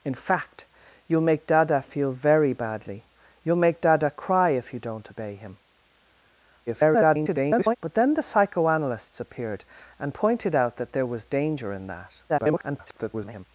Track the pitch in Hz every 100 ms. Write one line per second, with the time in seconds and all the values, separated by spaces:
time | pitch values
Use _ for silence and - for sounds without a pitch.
0 | 143 127 - 180 - - - _ - -
1 | _ 160 160 156 - 160 160 143 - -
2 | 139 127 147 156 147 120 113 107 107 101
3 | _ _ _ _ 160 175 170 165 165 156
4 | 147 - - 185 180 131 - 123 117 110
5 | - 104 107 101 107 95 _ _ _ _
6 | _ _ _ _ _ _ - 113 156 156
7 | 160 151 151 156 139 233 - 240 165 -
8 | 262 311 - 214 196 185 160 160 139 113
9 | - - 117 - 117 101 - - - _
10 | 143 - 214 233 196 147 123 - 123 135
11 | 127 117 - 139 151 147 110 98 95 87
12 | 87 - _ 156 143 156 - 143 - -
13 | 110 110 104 107 92